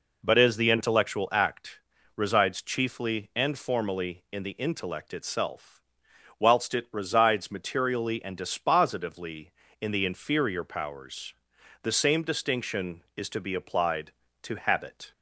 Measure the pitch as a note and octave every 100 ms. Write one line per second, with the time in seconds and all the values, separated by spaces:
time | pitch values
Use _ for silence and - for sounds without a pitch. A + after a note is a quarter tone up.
0 | _ _ - A2+ B2 G#2+ A2+ A2+ A2+ A2+
1 | G2+ G#2+ G2 G#2 F2+ - - - _ _
2 | _ - G2+ G#2+ F#2+ F#2 - - B2+ -
3 | A#2+ A2 G2 A2+ C#3 C#3 - A#2+ G#2 F#2+
4 | F2+ F2 _ G2+ G2 G2 C#3 E3 F2+ D#2
5 | - F2 - - F#2 - - _ _ _
6 | _ _ - _ A2 A#2+ - B2 - G#2+
7 | F#2+ A2+ A2+ G#2+ - G2 - C3+ B2+ B2
8 | A#2 A2+ F#2+ F#2 F2+ - - E3 D3+ G2+
9 | E2+ E2 F2 D#2 D2+ _ _ _ G#2+ G#2
10 | F#2 F#2 - D3+ B2+ F2+ E2 E2+ D2+ C#2
11 | C2 - - _ _ _ - - A2+ -
12 | C#3+ D#3+ E3 D3+ - B2 - G#2+ F#2 E2
13 | _ - G2+ A2 F#2+ F#2 - F#2 E2+ D#2
14 | D#2+ _ _ _ - A#2 - F#2 D2 _
15 | - _